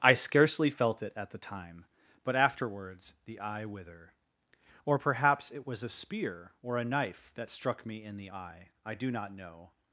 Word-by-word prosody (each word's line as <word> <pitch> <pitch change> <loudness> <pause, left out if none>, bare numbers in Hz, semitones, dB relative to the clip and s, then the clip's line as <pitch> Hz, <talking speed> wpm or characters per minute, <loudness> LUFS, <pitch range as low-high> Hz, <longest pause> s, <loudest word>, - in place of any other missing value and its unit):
I 130 - +12
scarcely 150 +4 +5
felt 120 -6 +1
it - - -7
at 100 -2 -8
the - - -11
time, 85 -3 -12 0.4
but 130 - -1
afterwards 100 -9 +1
the 115 -1 -13
eye 105 +1 -6
wither. 85 -5 -14 0.7
Or 145 -1 +4
perhaps 145 0 +4
it 140 -3 -12
was 125 -2 -6
a 120 - -5
spear 100 - -6
or 120 0 -3
a 120 - 0
knife 140 +2 -2
that - - -9
struck - - -4
me 110 -1 -10
in 105 -1 -11
the 100 -1 -12
eye, 90 -2 -13 0.2
I 110 0 -6
do 130 +3 -3
not 105 -4 -6
know. 85 -2 -16
110 Hz, 185 wpm, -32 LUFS, 95-130 Hz, 0.7 s, I